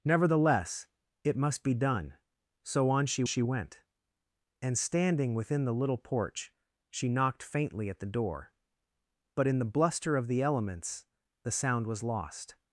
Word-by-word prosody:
Nevertheless, 155 - +4 0.4
it 150 -2 +1
must 145 0 0
be 135 -2 +1
done; 115 - -1 0.5
so 130 -1 +2
on 140 +1 +4
she 130 -1 +1
she 125 0 +1
went, 120 - -3 0.8
and 125 -1 -1
standing 170 -5 +2
within 135 +6 -1
the 120 -3 0
little 130 +1 0
porch, - - -4 0.4
she 130 - -2
knocked 130 +1 +1
faintly 145 -9 -3
at 95 - -9
the 100 +1 -8
door; 100 -11 -4 0.8
but 135 - +2
in 130 -1 +3
the 115 -4 -2
bluster 160 +1 +2
of 125 -3 -1
the 125 +1 +1
elements 110 - -2 0.4
the 120 - -3
sound 120 -4 +1
was 115 -1 -5
lost. 110 -9 -5
130 Hz, 155 wpm, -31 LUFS, 115-140 Hz, 0.8 s, Nevertheless